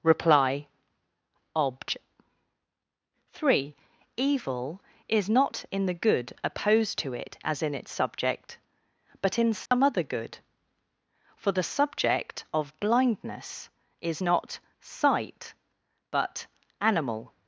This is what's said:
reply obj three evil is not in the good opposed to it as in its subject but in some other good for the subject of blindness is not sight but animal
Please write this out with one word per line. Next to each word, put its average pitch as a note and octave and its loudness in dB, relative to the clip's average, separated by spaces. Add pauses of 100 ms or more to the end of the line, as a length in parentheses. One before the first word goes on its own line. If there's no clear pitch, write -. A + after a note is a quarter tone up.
reply D3 4 (880)
obj C3+ -2 (1400)
three D3+ 0 (420)
evil F3+ -2 (260)
is G3+ 2
not B3 2
in G3 0
the F3+ 0
good E3 0 (100)
opposed G#3+ 0
to C3+ -6
it - -10
as D#3 -2
in D3 -2
its - -10
subject - -4 (640)
but F#3+ 0
in A#3 2
some B3 -4
other B3 2
good A#2+ -8 (960)
for - -2
the F3+ -2
subject - -2
of D3+ -2
blindness G#3+ -2 (320)
is E3 -4
not - 0 (180)
sight - -2 (580)
but - -4 (320)
animal C#3+ -2 (140)